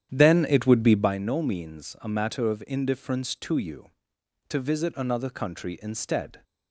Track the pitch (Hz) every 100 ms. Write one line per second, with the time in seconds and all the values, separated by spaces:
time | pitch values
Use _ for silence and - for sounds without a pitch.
0 | _ 131 151 170 160 139 127 120 113 104
1 | 101 98 101 147 147 92 80 78 - -
2 | 110 107 110 - 113 107 - 135 131 131
3 | - 127 127 - - 156 90 69 - _
4 | _ _ _ _ _ 143 131 156 165 -
5 | 127 120 127 - 98 87 92 87 107 110
6 | - 143 80 - _ _ _